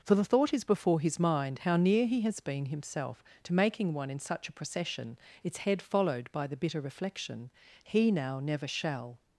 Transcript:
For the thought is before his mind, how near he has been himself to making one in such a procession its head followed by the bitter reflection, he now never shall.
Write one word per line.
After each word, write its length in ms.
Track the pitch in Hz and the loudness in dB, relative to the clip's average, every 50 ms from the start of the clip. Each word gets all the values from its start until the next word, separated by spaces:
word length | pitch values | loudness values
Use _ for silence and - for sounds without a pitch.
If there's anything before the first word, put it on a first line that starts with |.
| _ | _
For 120 | - 208 | 4 4
the 100 | 196 202 | 4 4
thought 280 | - - 254 294 294 - | 4 4 4 4 4 0
is 100 | 247 - | -2 2
before 360 | - 208 - - 185 170 160 | 2 0 2 4 2 2 4
his 200 | 147 165 - - | 2 0 0 2
mind, 400 | 170 170 160 143 139 135 135 - | 2 2 4 2 0 -2 -4 -2
how 180 | - 180 175 | 0 2 4
near 280 | 170 175 185 202 226 247 | 4 6 6 6 4 2
he 160 | 226 254 247 | 2 0 0
has 180 | 214 226 202 - | 0 0 -2 -4
been 260 | _ - 139 139 139 | _ -4 -4 -4 -4
himself 580 | 127 156 151 - - - 156 135 123 113 - _ - - - _ | -4 -6 -6 -8 -6 -6 -4 -4 -4 -8 -12 _ -20 -20 -18 _
to 100 | - 175 | 0 2
making 400 | 180 196 220 - - 208 175 156 | 4 4 2 2 0 -2 -2 0
one 160 | 143 139 135 | -2 -4 -4
in 100 | 139 143 | -6 -8
such 300 | - - 175 - - - | -4 -6 -6 -6 -6 -12
a 20 | |
procession 680 | - - 151 - - 175 170 - - - 120 113 117 - - - - - - | -12 -10 -12 -6 -4 -4 -4 -4 -6 -8 -8 -10 -10 -14 -20 -20 -20 -8 -8
its 140 | 175 - | -8 -8
head 240 | - - 202 202 185 | -4 0 0 0 -2
followed 500 | - - - 202 196 170 131 120 123 - | -2 -2 0 2 2 2 0 -2 -6 -6
by 160 | - 151 143 | -6 -6 -4
the 80 | 135 139 | -4 -4
bitter 260 | 131 175 160 - 156 | -4 -4 -2 -2 -4
reflection, 680 | 135 139 - - 180 190 _ - - - 123 113 117 127 _ _ - - - - _ | -6 -6 -8 -6 -8 -6 _ -8 -10 -10 -10 -10 -12 -14 _ _ -20 -20 -20 -20 _
he 260 | - - 214 226 226 | 0 2 4 4 6
now 300 | 202 156 131 131 135 135 | 4 2 0 -2 -4 -4
never 260 | 139 147 151 143 151 | -2 -2 -2 -2 -4
shall. 540 | 139 - - - 160 143 123 120 120 120 _ _ _ _ | -6 -6 -4 -2 -2 -4 -4 -8 -10 -14 _ _ _ _